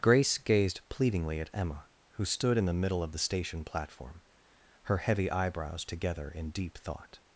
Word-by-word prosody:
Grace 125 +4 +7
gazed 100 -4 +3
pleadingly 85 -12 +1
at 80 - -7
Emma, 80 -8 -4 0.3
who 105 - -3
stood 120 +5 +3
in 110 - +4
the 85 - +1
middle 90 0 +1
of 80 - -5
the 80 - -6
station 90 -1 -1
platform, - - -8 0.6
her - - +2
heavy 100 -4 +1
eyebrows 85 -3 -2
together 85 -4 -4
in 80 -1 -8
deep 85 +1 -6
thought. - - -11
90 Hz, 170 wpm, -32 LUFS, 80-100 Hz, 0.6 s, Grace